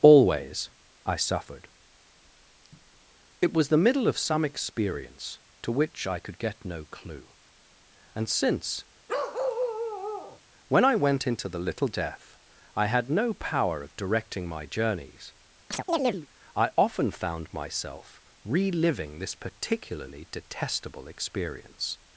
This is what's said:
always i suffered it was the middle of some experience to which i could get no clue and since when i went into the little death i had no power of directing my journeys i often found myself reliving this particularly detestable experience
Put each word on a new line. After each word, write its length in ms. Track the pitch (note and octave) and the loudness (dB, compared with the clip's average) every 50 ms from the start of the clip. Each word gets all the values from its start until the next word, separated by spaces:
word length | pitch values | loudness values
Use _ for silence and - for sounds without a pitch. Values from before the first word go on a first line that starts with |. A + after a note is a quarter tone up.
always 680 | - D3+ D3+ C#3+ A#2+ F#2 D#2+ C#2+ C2+ C2+ - - - - - - - - - - _ | 12 12 12 12 10 8 4 2 -2 -6 -8 -8 -10 -10 -14 -20 -20 -20 -20 -6 _
i 100 | F#2 F2+ | -2 -2
suffered 520 | - - - - F2 - - C#2+ - - - - _ - - _ _ - - _ - - - - - - - - _ - - - - - - - - - - - _ - - - _ | -2 0 -2 -2 -4 -4 -8 -16 -16 -16 -20 -20 _ -20 -20 _ _ -20 -20 _ -20 -20 -20 -20 -20 -20 -20 -20 _ -20 -20 -20 -20 -20 -20 -20 -20 -20 -20 -20 _ -20 -20 -2 _
it 140 | - E3 - | 0 2 4
was 140 | D#3+ D3 | 2 2
the 100 | - D#3 | 4 4
middle 300 | D3+ F3+ A#3 C4+ C#4 A#3+ | 6 6 6 4 4 2
of 100 | D#3+ B2+ | 2 0
some 260 | - - - D#3 D#3 D#3+ | 0 -2 0 0 0 0
experience 960 | C#3+ - - - - - - G#2 G2 D#2+ C#2+ C2 - - - - - - - - - - _ | -2 -2 -6 -8 -6 -2 0 0 0 -2 -4 -8 -12 -16 -14 -14 -14 -14 -16 -20 -20 -20 _
to 100 | - - | -6 -2
which 360 | A#2 C3 D#3 D#3+ - - - | 0 0 0 0 -2 -8 -4
i 100 | F#2+ F#2 | -4 -4
could 220 | F2 - - F2+ _ | -4 -6 -10 -10 _
get 260 | - G#2+ - - - | -6 -6 -6 -6 -8
no 200 | F#2 F2 D#2+ D2+ - | -8 -8 -8 -8 -12
clue 360 | - - - F2 D#2 C2+ A#1+ - - - - - _ - - - - - - - - - - - - | -16 -16 -12 -12 -12 -12 -14 -20 -20 -20 -20 -20 _ -20 -20 -20 -20 -20 -20 -20 -20 -20 -20 -12 -6
and 120 | A2 A2 | -6 -4
since 560 | - - - C4+ C4 D#3 - - - - - - - _ - - - A4+ C#5+ C#5 - - A#4 C5+ C5 A4+ A#4 B4+ A#4+ A4 A4 A#4 A4+ G#4 F#4+ F#4+ G#4+ G#4+ F#4 - - - - - - - - - - | -2 -2 0 0 0 0 0 -2 -6 -8 -8 -10 -16 _ -20 -10 -6 -4 -4 -4 -4 -4 -2 -2 -2 0 -2 -2 -2 -2 -4 -6 -6 -6 -6 -8 -8 -8 -8 -10 -14 -18 -20 -20 -20 -20 -20 -2 2
when 160 | B2+ E3 A#3+ | 4 4 6
i 100 | C4+ B3+ | 4 4
went 320 | G3 C#3+ C#3+ C#3 C3+ - | 4 2 2 2 2 0
into 220 | C#3 A#2+ - - F#2 | -2 -2 -2 -4 -6
the 100 | F2 F2 | -6 -2
little 280 | F2+ F#2 F2 - C#3+ | -2 -4 -2 -2 -4
death 500 | A#2+ - - F2 - - - - - - - - - - - - - - | -2 -2 -2 -4 -4 -6 -10 -20 -20 -20 -20 -20 -20 -20 -20 -20 -8 -2
i 120 | - G#2 | 0 0
had 240 | G2+ G#2 B2 A#2+ B2+ | 2 2 0 0 0
no 240 | D3+ F#3+ A#3+ A#3+ G3+ | 0 0 0 -2 -4
power 480 | - - - D#3 C#3 A2+ F#2 E2 D2 | -6 -6 -4 0 0 0 0 0 -4
of 140 | C#2+ - - | -8 -10 -10
directing 500 | - G2+ F#2 G#2+ A2 - - - G2 F2+ | -8 -2 0 0 0 0 -4 -8 -6 -6
my 180 | E2+ E2 D#2 D2+ | -6 -6 -8 -10
journeys 680 | C#2+ - A2 A2+ A2+ G2+ E2+ C#2 C2 - - - - - - - - - - - _ - - - - E4 D4+ C4+ B3 G#3+ F3+ D3 - - - - - - | -6 -2 0 0 0 0 -2 -6 -12 -16 -20 -20 -20 -20 -20 -20 -20 -20 -20 -14 _ -8 -8 -4 -2 -2 0 0 0 -2 -2 -10 -12 -20 -20 -20 -8 -2
i 140 | - A2+ A2+ - | 0 0 2 4
often 360 | - F#3+ A3+ - - D#3 G#2 | 2 2 2 2 -2 -2 -2
found 420 | - - - F2 E2 E2 D#2+ - - | -2 -2 -4 -4 -4 -4 -8 -8 -8
myself 680 | D#2+ D2 D2 - - - D#2 C2+ - G2+ - - - _ - - _ _ | -8 -8 -6 -8 -8 -8 -8 -12 -14 -16 -20 -20 -20 _ -20 -20 _ _
reliving 760 | G2 B2+ F3+ G3 G3 F3+ E3 D#3+ E3+ C#3 F#2+ D#2 D2 D2 D#2 | -2 -2 0 0 0 0 2 2 0 0 -2 -6 -8 -8 -8
this 160 | F#2 - - | -8 -8 -10
particularly 880 | - - F#2+ - - - - A3+ A3+ - - F2 D2+ C2+ C2+ C#2 C#2+ D#2 - | -10 -10 -12 -10 -10 -4 -4 -4 -4 -4 -10 -8 -8 -8 -10 -12 -14 -14 -12
detestable 760 | - - - - - - D3+ - - - - - - C#2 C2 | -12 -12 -12 -12 -8 -6 -6 -4 -4 -6 -8 -10 -12 -12 -14
experience 920 | D2+ - - - - - G#2 F2+ E2 C#2 - - - - - - - - - - _ - | -14 -10 -10 -10 -6 -4 -4 -4 -4 -6 -10 -14 -18 -10 -8 -8 -8 -8 -12 -16 _ -20